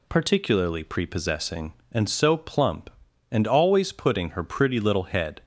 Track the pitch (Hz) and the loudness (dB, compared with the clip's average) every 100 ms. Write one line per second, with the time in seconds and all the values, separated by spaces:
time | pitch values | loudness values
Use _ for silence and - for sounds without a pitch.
0 | _ 165 156 202 - 101 87 82 78 - | _ -2 2 -2 2 0 0 -4 -6 -6
1 | 85 90 85 78 - 85 78 - _ 117 | -4 -4 -4 -4 -6 -8 -10 -12 _ -2
2 | 104 - 151 160 - - 127 78 - - | -2 2 2 2 -2 0 0 -2 -12 -20
3 | - _ _ 117 107 135 180 196 185 - | -20 _ _ 0 4 4 4 2 0 -2
4 | 139 98 85 92 82 - 135 123 104 98 | 0 0 -2 -6 -8 0 2 2 2 0
5 | 90 95 80 - | 0 -4 -4 -8